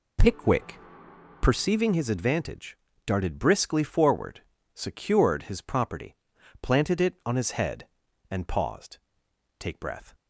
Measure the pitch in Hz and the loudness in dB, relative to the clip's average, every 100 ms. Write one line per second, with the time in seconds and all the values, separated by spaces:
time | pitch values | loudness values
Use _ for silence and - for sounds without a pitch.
0 | _ - 233 233 - 90 - - - - | _ 6 6 6 2 2 0 -20 -20 -20
1 | - - - - - 120 - 214 226 170 | -20 -20 -20 0 2 2 0 0 2 0
2 | 123 95 104 160 - 50 - - _ _ | 0 -2 0 -2 -4 -14 -18 -20 _ _
3 | - 101 92 73 131 196 - 156 147 - | -2 0 0 0 2 2 0 -2 -2 2
4 | 151 85 50 - _ _ _ - 98 - | 2 2 -6 -16 _ _ _ -12 -12 -10
5 | - 208 117 73 - 95 - 131 117 78 | 0 4 4 2 -6 -12 -4 -4 -4 -6
6 | - _ _ _ - _ - 131 151 175 | -14 _ _ _ -20 _ 0 0 2 0
7 | 180 - - 123 120 - 85 55 - _ | -2 -2 -4 -2 -2 -4 -4 -6 -16 _
8 | _ _ _ 95 87 101 67 53 - - | _ _ _ -8 -4 -4 -4 -8 -20 -20
9 | _ _ _ _ _ _ - - 76 - | _ _ _ _ _ _ -10 -8 -10 -10
10 | - _ | -16 _